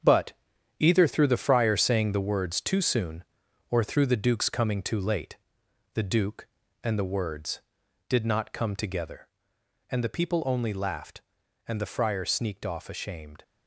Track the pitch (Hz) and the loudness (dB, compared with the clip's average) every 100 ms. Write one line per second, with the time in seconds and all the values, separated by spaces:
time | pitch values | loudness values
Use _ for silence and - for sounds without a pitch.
0 | - 113 - - _ _ _ _ 156 180 | 6 4 2 -16 _ _ _ _ 4 6
1 | 160 - 143 123 - 127 117 104 - 113 | 4 4 4 4 4 4 4 2 2 2
2 | 107 101 98 101 90 - - 196 - 117 | 2 0 0 -2 -2 -4 -2 -2 0 -2
3 | 85 82 - _ _ _ _ 120 107 - | -2 -8 -14 _ _ _ _ -2 0 0
4 | 135 117 117 117 - - 110 101 - 107 | 2 2 2 0 -2 0 0 0 -2 -2
5 | 95 98 - - _ _ _ _ _ - | 0 -2 -4 -16 _ _ _ _ _ -4
6 | 98 113 98 - - _ _ _ 117 107 | 0 2 0 -4 -20 _ _ _ -4 -2
7 | 95 98 87 76 76 - _ _ _ _ | -2 -2 -4 -6 -10 -12 _ _ _ _
8 | _ 123 113 110 - - 110 98 98 90 | _ 0 2 -2 -2 -4 -4 -2 -4 -4
9 | 78 73 - _ _ _ _ _ _ 127 | -6 -12 -18 _ _ _ _ _ _ -4
10 | 117 - 170 165 135 127 117 98 98 78 | -4 -4 -2 0 0 -2 -2 -2 -4 -6
11 | - - _ _ _ _ - 110 104 - | -12 -20 _ _ _ _ -8 -6 -4 -2
12 | 110 98 92 - 113 98 98 82 - 95 | -2 -2 -4 -2 -4 -4 -6 -6 -8 -10
13 | - 85 76 76 _ _ | -8 -10 -12 -18 _ _